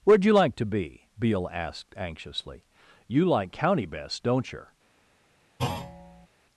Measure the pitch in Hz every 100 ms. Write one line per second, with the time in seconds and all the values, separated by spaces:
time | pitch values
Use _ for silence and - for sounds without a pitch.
0 | - 214 202 208 160 - 110 104 78 62
1 | _ - 113 101 87 85 80 - - 110
2 | 90 80 87 - 71 65 _ _ - -
3 | - 131 180 127 95 - 160 190 90 78
4 | 71 - 120 127 - 62 - _ _ _
5 | _ _ _ _ _ _ - - - -
6 | - - - _ _